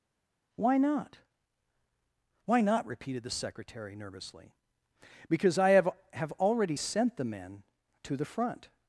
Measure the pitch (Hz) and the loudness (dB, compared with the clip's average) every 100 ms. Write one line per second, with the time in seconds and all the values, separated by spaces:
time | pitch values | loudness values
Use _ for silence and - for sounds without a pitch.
0 | _ _ _ _ _ - 220 269 285 294 | _ _ _ _ _ -2 2 2 2 0
1 | - - _ _ _ _ _ _ _ _ | -6 -18 _ _ _ _ _ _ _ _
2 | _ _ _ _ - 240 202 170 - 120 | _ _ _ _ 0 2 4 0 -4 -10
3 | - 127 117 - 107 104 104 117 104 101 | -8 -8 -6 -8 -8 -10 -16 -14 -14 -12
4 | 101 95 - 82 98 _ _ _ _ _ | -14 -14 -16 -18 -20 _ _ _ _ _
5 | - - - 160 190 165 190 196 180 - | -20 -20 -4 2 2 4 8 8 6 -4
6 | _ 123 151 - 190 233 196 143 - 202 | _ -8 -8 0 0 2 0 -2 -4 0
7 | 240 - 120 101 90 101 _ _ _ _ | 0 0 -6 -6 -12 -16 _ _ _ _
8 | - 139 147 - 233 - - _ | -8 -6 -6 -4 -6 -6 -18 _